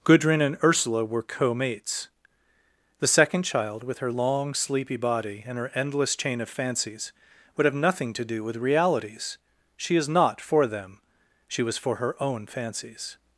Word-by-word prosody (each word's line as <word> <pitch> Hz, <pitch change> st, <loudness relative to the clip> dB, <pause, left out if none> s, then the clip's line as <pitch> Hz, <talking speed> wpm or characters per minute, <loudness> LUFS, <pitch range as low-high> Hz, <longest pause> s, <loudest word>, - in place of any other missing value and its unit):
Gudrun 160 Hz, -1 st, +7 dB
and 145 Hz, +1 st, +1 dB
Ursula 120 Hz, -9 st, +4 dB
were 115 Hz, +1 st, -3 dB
co 130 Hz, +1 st, -1 dB
mates. 120 Hz, -3 st, -3 dB, 0.9 s
The -, -, 0 dB
second 160 Hz, +4 st, +6 dB
child, 110 Hz, -9 st, -2 dB
with 130 Hz, 0 st, -7 dB
her 125 Hz, -2 st, -2 dB
long, 135 Hz, +4 st, -1 dB
sleepy 135 Hz, -2 st, -1 dB
body 115 Hz, -3 st, -3 dB
and 125 Hz, -1 st, -7 dB
her 125 Hz, +2 st, -5 dB
endless 140 Hz, +1 st, 0 dB
chain 125 Hz, -4 st, -2 dB
of 115 Hz, -, -6 dB
fancies, 120 Hz, -5 st, -3 dB, 0.4 s
would 150 Hz, -, +3 dB
have 145 Hz, -1 st, +4 dB
nothing 145 Hz, -6 st, +1 dB
to 120 Hz, -, -4 dB
do 115 Hz, -1 st, -5 dB
with 115 Hz, +1 st, -6 dB
realities. 140 Hz, -, +1 dB, 0.4 s
She 175 Hz, -, 0 dB
is 150 Hz, -3 st, +1 dB
not 170 Hz, +1 st, +3 dB
for 150 Hz, -3 st, +3 dB
them, 100 Hz, -2 st, -9 dB, 0.5 s
she 125 Hz, -, -2 dB
was 115 Hz, -1 st, -2 dB
for -, -, -2 dB
her 120 Hz, +2 st, -4 dB
own 125 Hz, -7 st, -3 dB
fancies. 115 Hz, -5 st, -8 dB
125 Hz, 170 wpm, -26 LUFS, 115-145 Hz, 0.9 s, Gudrun